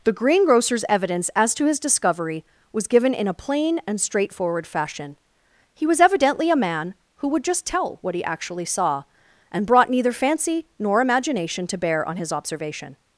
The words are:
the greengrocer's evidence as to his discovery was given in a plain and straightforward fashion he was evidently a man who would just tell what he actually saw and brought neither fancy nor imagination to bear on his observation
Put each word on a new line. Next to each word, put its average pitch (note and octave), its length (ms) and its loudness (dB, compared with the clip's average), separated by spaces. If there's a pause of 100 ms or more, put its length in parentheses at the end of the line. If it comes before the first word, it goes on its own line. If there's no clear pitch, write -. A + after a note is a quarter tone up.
the A#3 80 4
greengrocer's B3 760 2
evidence F3+ 460 0
as A3+ 200 2
to D4 120 0
his D4 120 0
discovery E3 640 -2 (300)
was G#3+ 140 -2
given B3 260 4
in G#3 140 -2
a F#3 80 -2
plain D4+ 520 -2
and G#3 140 -4
straightforward F3 640 -2
fashion D3 500 -6 (580)
he - 120 -4
was D#4+ 160 4
evidently D#4+ 480 4
a E4 60 4
man F3 400 -2 (220)
who C#4+ 120 -4
would C#4+ 140 0
just F4+ 220 -2
tell E4+ 360 -4
what F3+ 120 -4
he F3 120 -4
actually F3 400 -6
saw D3+ 380 -2 (480)
and G3 160 -2
brought B3 220 6
neither B3 220 2
fancy D#4+ 540 -2 (140)
nor G#3 200 2
imagination B3 680 0
to F#3 100 -6
bear E3 320 0
on D#3+ 80 -6
his E3+ 160 -6
observation D3+ 640 -8 (200)